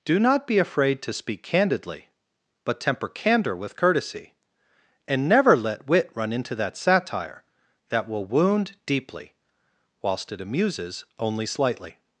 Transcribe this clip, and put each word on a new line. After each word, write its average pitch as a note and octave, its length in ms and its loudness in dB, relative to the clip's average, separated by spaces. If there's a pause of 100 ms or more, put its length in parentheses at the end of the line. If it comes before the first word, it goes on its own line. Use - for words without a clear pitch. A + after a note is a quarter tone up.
Do E3+ 160 2
not C4 280 2
be A3 100 2
afraid C#3 460 2
to A2+ 100 -6
speak - 300 -8
candidly, B2+ 640 -2 (560)
but A#2+ 140 -2
temper B2+ 280 -2
candor G#3 480 0
with F#2+ 200 -10
courtesy, E3 580 0 (760)
and C3+ 220 0
never B3 260 6
let A2 320 -4
wit D#3+ 260 2
run A2 200 -2
into B2 220 -4
that G#2+ 200 -4
satire F3 680 0 (460)
that A2+ 180 -2
will G#2+ 180 -4
wound F#3 600 0
deeply, G#2+ 480 -6 (680)
whilst F#2+ 300 -4
it F#2+ 100 -10
amuses G2+ 640 -4 (140)
only A2 260 -2
slightly. G#2+ 520 -4 (220)